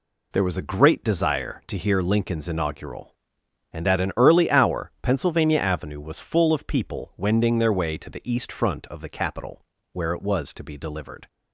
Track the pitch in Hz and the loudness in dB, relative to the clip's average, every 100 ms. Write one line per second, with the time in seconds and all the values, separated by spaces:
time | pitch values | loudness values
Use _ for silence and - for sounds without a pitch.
0 | _ _ _ - 92 87 76 95 147 - | _ _ _ 0 0 -2 -4 4 6 6
1 | 117 92 80 69 57 - - 95 101 95 | 0 0 0 0 -4 -10 -8 -4 0 2
2 | 90 104 - 85 73 80 76 71 73 53 | 2 0 0 -4 -2 -2 -2 -4 -10 -10
3 | - _ _ _ _ _ _ 82 85 92 | -14 _ _ _ _ _ _ -4 0 2
4 | 95 104 131 170 170 135 104 65 - _ | 2 4 6 6 4 4 4 0 -8 _
5 | - 131 180 160 156 156 98 90 76 73 | -2 0 0 2 2 2 2 -2 -4 -8
6 | 73 78 - 165 160 156 - 139 - 69 | -8 -10 -2 2 2 0 0 -2 -2 -8
7 | 65 - 101 110 117 117 113 95 82 80 | -8 -4 2 2 2 2 2 2 0 -4
8 | - - - 120 - - 110 71 - 78 | -8 -10 -4 -4 -4 -2 -2 -2 -8 -10
9 | 76 - 87 - 55 50 _ _ _ 90 | -10 -4 -4 -4 -10 -14 _ _ _ -4
10 | 82 87 98 92 69 - 76 71 80 76 | -2 -2 0 -2 -2 -10 -10 -8 -6 -8
11 | 69 62 - _ _ | -10 -16 -18 _ _